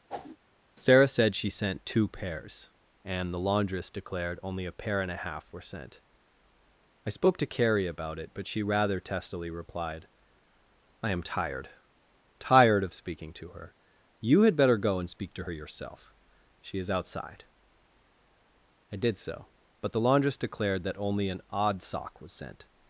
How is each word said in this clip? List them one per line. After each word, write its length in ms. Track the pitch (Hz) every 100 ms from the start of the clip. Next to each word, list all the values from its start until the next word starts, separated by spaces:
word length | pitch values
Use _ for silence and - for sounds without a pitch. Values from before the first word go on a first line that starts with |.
| _ - - - _ _ _ -
Sarah 300 | - 131 135
said 260 | - 110
she 160 | - 107
sent 340 | - 104 95
two 220 | - 117 104
pairs, 640 | - 95 80 - - - _ _ _
and 300 | 92 92 90
the 60 | 87
laundress 500 | 95 104 101 92 -
declared 480 | 101 - 92 87 87
only 220 | 95 95
a 80 | 90
pair 280 | - 110 101
and 100 | 92
a 60 | 87
half 320 | 87 78 -
were 120 | 95
sent. 380 | - 90 67 - _ _ _ _ _ _ _ _ _ _
I 60 | -
spoke 260 | - 185 180
to 80 | 147
Carrie 420 | - 117 107 90
about 300 | 78 80 80
it, 120 | 80
but 140 | - 98
she 160 | 110
rather 380 | 104 104 104 95
testily 500 | - 92 - 90 85
replied: 560 | 85 85 87 82 80 - _ _ _ _ _ _ _ _ _
"I 80 | 113
am 140 | 90
tired 460 | - - 82 67 - - _ _ _ _ _ _
tired 460 | - 131 120 101
of 100 | 92
speaking 380 | - - 82 80
to 160 | - -
her; 260 | - 82 _ _ _ _ _
you 220 | 110 170
had 120 | 220
better 220 | 151 135 110
go 240 | 104 92
and 100 | 90
speak 240 | - 95
to 120 | -
her 80 | 90
yourself. 600 | 80 76 - - - - _ _ _ _ _
She 180 | - 95
is 120 | 92
outside." 560 | 92 - - - - - _ _ _ _ _ _ _ _ _ _ _ _ _ _
I 60 | 98
did 180 | 117 101
so, 300 | - - - _ _ _
but 140 | 101
the 60 | 113
laundress 360 | 117 139 139 -
declared 480 | 117 - 101 95
that 140 | 90 95
only 320 | 101 101 98
an 100 | 92 -
odd 320 | 101 104 95
sock 380 | - 78 - -
was 140 | 90
sent. 320 | - 65 - - _